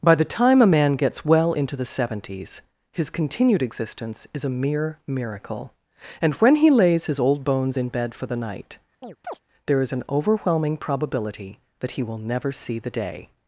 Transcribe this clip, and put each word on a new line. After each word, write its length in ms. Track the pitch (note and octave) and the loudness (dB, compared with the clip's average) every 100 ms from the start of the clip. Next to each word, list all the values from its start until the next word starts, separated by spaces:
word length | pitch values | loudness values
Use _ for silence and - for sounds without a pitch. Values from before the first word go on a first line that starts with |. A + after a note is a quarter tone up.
By 120 | - | 6
the 100 | D#3 | 4
time 380 | D#3 - B3 C4 | 2 2 4 6
a 100 | G#3+ | 6
man 220 | D#3 D3 | 6 4
gets 320 | C#3 C3+ - D3 | 2 0 -2 2
well 260 | D#3+ E3 | 4 4
into 260 | D3 C#3 B2+ | 0 -2 -4
the 100 | B2+ | -4
seventies, 760 | - A#2+ G#2+ - F#2+ F#2+ - _ _ _ | -2 -4 -4 -8 -10 -10 -14 _ _ _
his 180 | - D3+ | -6 -4
continued 540 | - D3 - B3+ F#3+ | -2 -4 2 2 4
existence 640 | B2 - A2 - A2+ A2 - | 0 -4 -8 -6 -10 -10 -10
is 120 | - | -6
a 140 | C#3 B2+ | -4 -2
mere 420 | C#3 D3+ D#3 D3+ - | -2 -2 -4 -6 -6
miracle; 640 | C3 A#2+ G#2 - G#2+ C3 _ _ _ - - | -6 -4 -8 -8 -10 -10 _ _ _ -20 -2
and 140 | D#3+ C#3+ | -2 4
when 220 | A#3 D4+ | 4 6
he 120 | D#4 | 6
lays 380 | C4 F3+ E3 - | 6 6 4 0
his 100 | C#3 | 0
old 260 | B2+ C#3+ | 2 2
bones 360 | C3+ C3+ C3 B2+ | 0 0 0 -2
in 100 | B2 | -2
bed 260 | B2 A#2+ | -2 -4
for 120 | - B2 | -6 -6
the 100 | A#2+ | -4
night, 420 | A2+ G2 - - _ _ A#3+ - F#5 - _ _ - | -6 -8 -14 -20 _ _ -18 -16 -16 -16 _ _ 0
there 160 | C#3 | 0
is 100 | C3 | 0
an 120 | B2+ - | -4 -2
overwhelming 680 | C#3+ E3 G#3+ - E3 D3+ D3+ | -2 0 0 2 0 0 -4
probability 800 | - C#3 C#3+ C3 G#2+ - F#2+ G2+ _ _ | -4 -4 -2 -2 -4 -8 -12 -14 _ _
that 200 | B2+ - | -8 -4
he 20 | |
will 140 | A2+ A2+ | -6 -6
never 340 | A2 B2 C#3 | -4 -4 -4
see 280 | C#3 - A2+ | -6 -6 -6
the 100 | A#2+ | -4
day. 400 | A#2 F#2+ F2 - _ | -6 -6 -8 -16 _